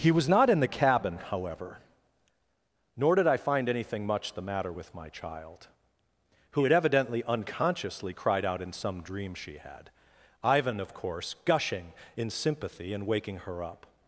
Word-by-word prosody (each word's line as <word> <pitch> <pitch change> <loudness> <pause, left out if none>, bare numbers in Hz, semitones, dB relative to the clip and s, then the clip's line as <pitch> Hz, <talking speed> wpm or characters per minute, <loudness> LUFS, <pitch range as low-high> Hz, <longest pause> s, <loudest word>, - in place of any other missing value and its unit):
"He 165 - +7
was 165 -3 +4
not 245 +8 +7
in 200 -10 +6
the 130 - +5
cabin, 125 -11 +2
however; 90 -4 -7 1.2
nor 150 +7 +5
did 190 -2 +5
I - - +6
find 140 -3 0
anything 115 -3 -3
much 105 0 -2
the 90 - -9
matter 95 -1 -4
with 90 +1 -14
my 80 -3 -13
child, 80 0 -13 0.8
who 145 - +2
had 135 - +4
evidently 135 -8 +4
unconsciously 120 - -2
cried 95 +2 0
out 90 -1 -2
in 90 0 -8
some 90 0 -6
dream 95 +2 -9
she - - -11
had, - - -18 0.5
Ivan, 130 -6 +3
of 95 - -8
course, - - -6
gushing 85 -2 +1 0.2
in 115 -1 -4
sympathy 145 - -4
and 100 -1 -6
waking 105 -3 -2
her 90 -1 -9
up. 85 0 -11
105 Hz, 165 wpm, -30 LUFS, 90-135 Hz, 1.2 s, He